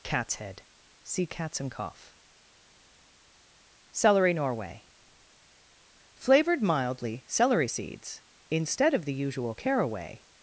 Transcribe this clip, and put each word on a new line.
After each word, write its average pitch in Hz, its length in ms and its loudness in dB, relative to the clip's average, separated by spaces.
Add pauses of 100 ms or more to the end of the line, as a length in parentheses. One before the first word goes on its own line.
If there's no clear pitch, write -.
Cat's - 320 -2
Head 98 280 -12 (400)
see - 240 -4
Katzenkopf. - 840 -8 (1800)
Celery 196 420 4
Norway 120 500 -4 (1300)
Flavored 302 480 4
mildly 127 640 0
celery 220 420 2
seeds, - 540 -10 (300)
instead 165 440 2
of 170 100 -2
the 139 80 -4
usual 131 420 -4
caraway. 120 720 -2 (180)